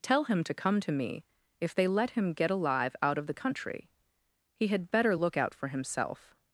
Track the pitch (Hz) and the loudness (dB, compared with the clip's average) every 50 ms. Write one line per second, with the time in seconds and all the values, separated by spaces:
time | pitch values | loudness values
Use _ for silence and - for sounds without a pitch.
0 | - - 262 285 302 - 214 170 160 - - - - 190 202 208 190 - 151 139 | 4 4 2 2 4 2 2 0 2 -2 -4 0 0 2 2 2 0 0 -2 -2
1 | 127 104 - 160 - _ _ _ _ _ _ _ 170 165 - - 185 185 190 208 | -2 -4 -6 -8 -12 _ _ _ _ _ _ _ -6 -2 0 2 2 2 2 2
2 | 233 247 - 247 202 180 156 - 160 170 190 196 170 143 131 131 123 131 - - | 0 0 0 0 0 0 0 0 0 0 2 0 0 0 2 2 0 -2 0 0
3 | - 143 147 147 147 151 147 - - 262 277 - - - - - - _ _ _ | 0 0 0 0 -4 -6 -8 -4 -4 -4 -4 -4 -6 -8 -8 -10 -12 _ _ _
4 | _ _ _ _ _ _ _ _ _ _ _ _ 220 196 208 196 175 - - 220 | _ _ _ _ _ _ _ _ _ _ _ _ -2 0 0 -2 -2 0 0 2
5 | 233 226 190 160 170 170 - 147 127 - - _ - 135 135 135 135 - - 131 | 4 4 2 2 0 0 2 0 0 0 -2 _ -8 -6 -4 -6 -6 -4 -4 -4
6 | - - - - - - _ _ _ _ | -4 -4 -6 -12 -14 -20 _ _ _ _